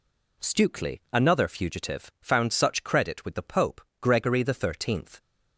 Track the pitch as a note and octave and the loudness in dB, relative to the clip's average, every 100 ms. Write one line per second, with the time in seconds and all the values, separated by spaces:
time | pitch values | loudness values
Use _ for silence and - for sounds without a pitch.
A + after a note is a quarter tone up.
0 | _ _ _ _ - - G#3+ - C#2+ B1 | _ _ _ _ -2 2 2 0 -6 -8
1 | _ A#2+ C#3 D#3+ F2+ - F2 F#2 - C#2+ | _ 2 4 4 0 -2 -6 -4 -6 -8
2 | - _ - B2 A#2 - C#3 - - D3+ | -10 _ 0 0 2 0 0 -2 -2 0
3 | F2+ - - E2 - F#3+ B2 - _ _ | 0 -6 -10 -10 -4 -2 -2 -4 _ _
4 | B2 A#2 B2 B2 B2 B2+ F#2 D#2 - F#2 | 2 2 2 0 0 -2 -4 -4 -4 -6
5 | - - _ _ _ | -6 -20 _ _ _